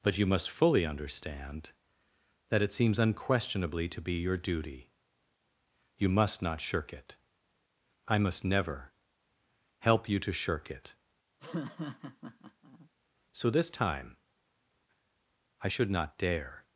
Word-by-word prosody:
But 100 -3 +3
you 105 - +4
must 95 -2 +2
fully 160 - +5
understand 75 0 -8 0.8
that 110 - +4
it 105 -1 +2
seems 110 +1 +3
unquestionably 105 - +1
to - - -8
be 90 +2 -3
your 90 +2 0
duty. 80 -7 -5 1.1
You 100 - +2
must 105 +2 +3
not 80 -3 -2
shirk - - -2
it; - - -16 0.9
I 105 - +4
must 100 -3 +1
never 90 -8 0 0.9
help 115 -1 +4
you 100 -1 +2
to - - -3
shirk - - -2
it; - - -14 2.4
so 120 - +1
this 165 +5 +3
time 75 - -2 1.5
I - - 0
should - - +1
not 85 -5 -2
dare. 85 -8 -2
95 Hz, 120 wpm, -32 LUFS, 80-105 Hz, 2.4 s, fully